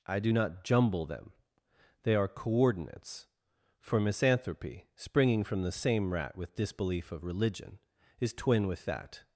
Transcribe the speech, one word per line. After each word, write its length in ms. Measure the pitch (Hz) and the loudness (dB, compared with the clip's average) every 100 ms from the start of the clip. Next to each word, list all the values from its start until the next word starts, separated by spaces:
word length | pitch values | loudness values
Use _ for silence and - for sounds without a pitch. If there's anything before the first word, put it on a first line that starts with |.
"I 140 | - 98 | -4 0
do 140 | 110 | 2
not 320 | 113 95 90 | 2 2 -4
jumble 420 | - 123 120 92 76 | 2 4 6 2 -4
them; 280 | 67 - _ _ _ _ _ _ _ | -8 -12 _ _ _ _ _ _ _
they 120 | 117 107 | 0 2
are 120 | 98 | 0
coordinates. 1000 | - 117 117 131 92 73 - - - - _ _ _ _ _ | -4 -2 4 4 2 -8 -14 -16 -18 -18 _ _ _ _ _
For 200 | - 110 | -2 0
misanthropy, 880 | 104 101 135 127 - - 76 92 _ _ | 2 2 2 2 0 -8 -10 -12 _ _
springing 480 | - 143 131 110 | 0 2 4 2
from 200 | 101 98 | 0 -2
the 80 | 90 | -2
same 400 | - - 110 95 | -2 0 0 0
rat 220 | 87 71 - | -2 -4 -8
with 200 | 87 - | -10 -4
disbelief 560 | 104 - 92 90 - | -4 -2 -2 -2 -4
of 140 | 80 | -8
religion, 560 | 87 87 113 95 - 98 _ _ _ _ | -6 -2 -2 -2 -16 -18 _ _ _ _
is 140 | 123 | -6
twin 340 | - - 113 98 | -2 2 2 2
with 180 | 87 | -2
that. 380 | - 69 - - _ | -4 -6 -8 -20 _